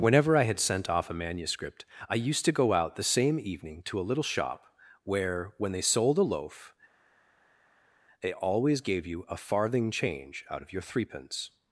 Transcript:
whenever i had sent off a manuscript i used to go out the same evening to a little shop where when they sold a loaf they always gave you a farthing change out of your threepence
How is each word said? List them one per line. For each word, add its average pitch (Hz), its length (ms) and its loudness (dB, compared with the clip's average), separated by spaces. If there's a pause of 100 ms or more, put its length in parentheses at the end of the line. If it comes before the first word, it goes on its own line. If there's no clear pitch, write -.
whenever 143 340 6
i 139 100 6
had 110 140 0
sent 95 300 0
off 85 220 0
a 85 80 -4
manuscript 85 680 -6 (240)
i 104 60 0
used 120 300 0
to 160 140 4
go 117 140 6
out 85 220 2
the 101 80 -4
same 143 360 2
evening 82 440 -8
to - 160 -4
a 90 80 -2
little 139 160 0
shop 67 420 -4 (380)
where 95 560 -2
when 98 140 0
they 92 80 -2
sold 123 360 2
a 202 60 4
loaf 78 500 -4 (1500)
they 92 100 -2
always 127 480 0
gave 90 260 -2
you 85 220 -6
a 87 80 -6
farthing 113 560 0
change 69 580 -6
out 71 120 -6
of - 100 -16
your 92 100 -6
threepence - 680 -6 (180)